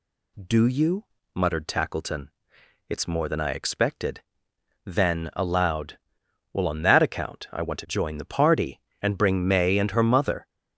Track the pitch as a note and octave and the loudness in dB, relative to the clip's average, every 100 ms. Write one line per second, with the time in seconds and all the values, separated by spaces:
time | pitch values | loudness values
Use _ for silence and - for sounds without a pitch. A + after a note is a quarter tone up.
0 | _ _ _ - F#2 A2+ A#2+ B2+ D#3 G3 | _ _ _ -20 0 2 2 2 0 0
1 | _ _ _ F#2 F2+ D#2+ D#2 - D#2+ E2 | _ _ _ -2 0 0 -4 -4 -4 -6
2 | - D2+ C#2 _ _ _ _ _ _ E2+ | -6 -8 -8 _ _ _ _ _ _ -8
3 | - E2 D#2 D#2 D2 C#2 - - B2+ _ | -4 -2 -2 -2 -4 -4 -8 -2 -2 _
4 | C#2+ - _ _ _ _ _ _ - F2 | -6 -6 _ _ _ _ _ _ -6 2
5 | F#2 E2+ E2 - F2+ F2+ F2 D#2 D2+ - | 2 2 -4 -4 -2 2 0 -2 -8 -16
6 | _ _ _ _ _ - F2 D2+ E2+ C#3+ | _ _ _ _ _ -4 -2 0 4 4
7 | D#3+ - D#2 - - - E2 D2+ - G#2 | 4 -2 -10 -10 -12 -8 -6 -6 -6 -4
8 | D#2+ D2+ D2 - D3+ C#3 D2 - _ _ | -2 -4 -6 2 4 4 0 -6 _ _
9 | G2+ F#2+ G2+ F#2+ F2+ F#2+ F2+ G2 G2+ G#2+ | -4 2 2 2 2 4 4 2 2 2
10 | A2+ B2+ C#3+ - - _ _ | 4 4 2 -4 -8 _ _